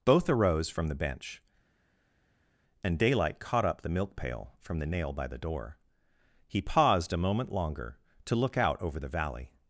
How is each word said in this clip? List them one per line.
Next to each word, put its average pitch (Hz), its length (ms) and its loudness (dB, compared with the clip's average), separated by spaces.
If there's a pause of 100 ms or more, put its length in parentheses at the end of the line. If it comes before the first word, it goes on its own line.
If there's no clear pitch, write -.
Both 156 260 6
arose 95 380 4
from 82 200 -4
the 73 80 -2
bench, 69 480 -6 (1400)
and 87 140 2
Daylight 110 400 4
caught - 260 0
up 85 180 0
the 80 120 -4
milk 98 220 -2
pail 60 440 -8
from 85 200 -6
the 73 80 -2
nail 80 260 -2
by 69 140 -6
the 64 100 -10
door. 67 400 -8 (720)
He 98 140 -2
paused 107 520 4
a 85 40 0
moment 101 340 -2
longer 76 480 -4 (260)
to 113 100 0
look 123 220 0
out 92 240 0
over 78 180 -4
the 69 80 -8
valley. 69 440 -6 (180)